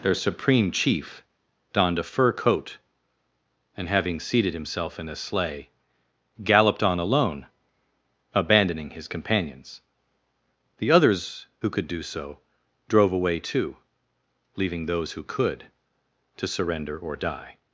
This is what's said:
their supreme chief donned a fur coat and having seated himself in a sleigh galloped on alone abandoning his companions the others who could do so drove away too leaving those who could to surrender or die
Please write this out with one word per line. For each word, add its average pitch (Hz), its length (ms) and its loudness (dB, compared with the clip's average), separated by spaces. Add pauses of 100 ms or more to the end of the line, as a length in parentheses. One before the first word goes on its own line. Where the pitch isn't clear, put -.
their 92 140 2
supreme 101 580 2
chief - 520 -2 (480)
donned 90 260 2
a 82 60 -2
fur 123 280 2
coat - 460 -2 (960)
and 90 120 -6
having 87 300 0
seated 98 360 0
himself 82 440 -6
in 80 100 -8
a 78 80 -8
sleigh 78 540 -6 (720)
galloped 104 400 4
on 90 160 2
alone 90 480 0 (880)
abandoning 87 560 2
his - 180 -14
companions 78 760 -6 (960)
the 117 120 -2
others 139 580 4 (120)
who 107 100 -2
could 90 160 -2
do 82 160 -6
so 73 380 -10 (480)
drove 104 240 6
away 87 280 0
too 85 360 -4 (800)
leaving 85 300 -4
those 82 260 -2
who 80 100 -10
could - 440 -4 (720)
to 92 100 -6
surrender 80 500 -4
or 78 180 -8
die 76 440 -8 (140)